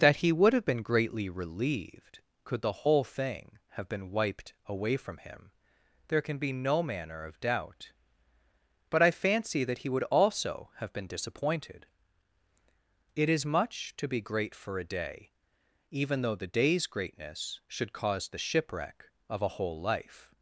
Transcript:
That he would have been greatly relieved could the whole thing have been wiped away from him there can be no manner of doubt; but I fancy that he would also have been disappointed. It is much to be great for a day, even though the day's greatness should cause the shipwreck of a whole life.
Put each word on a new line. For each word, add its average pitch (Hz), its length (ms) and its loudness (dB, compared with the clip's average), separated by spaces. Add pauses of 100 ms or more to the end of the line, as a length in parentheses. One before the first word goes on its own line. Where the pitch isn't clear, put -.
That 147 220 6
he 170 80 6
would 185 220 8
have 247 120 2
been 123 160 2
greatly 110 480 2
relieved 90 920 -4 (220)
could 120 200 -4
the 110 260 0
whole 147 160 6
thing - 560 -6 (120)
have - 180 -8
been 95 240 -6
wiped 104 400 0 (140)
away 104 300 -2
from 90 220 -10
him - 320 -18 (560)
there 156 160 0
can 143 160 -6
be 139 140 -4
no 135 320 0
manner 80 400 -6
of 80 160 -12
doubt; 117 500 -4 (1000)
but 160 120 6
I 170 80 10
fancy 190 540 0
that 120 140 -2
he - 100 -8
would 127 160 0
also - 720 2
have - 160 -8
been 98 160 -8
disappointed. - 760 -6 (1300)
It 151 120 2
is 156 160 2
much 156 520 -2
to - 100 -4
be 127 140 0
great 107 340 -2
for 98 240 -8
a 90 60 -4
day, 87 480 -6 (580)
even 139 320 -2
though 113 140 0
the 95 100 -6
day's 147 400 2
greatness - 800 -8
should - 260 -4
cause 101 360 -2
the - 100 -10
shipwreck - 720 -4 (180)
of 104 140 -4
a 98 160 -2
whole 85 220 -2
life. - 520 -4 (100)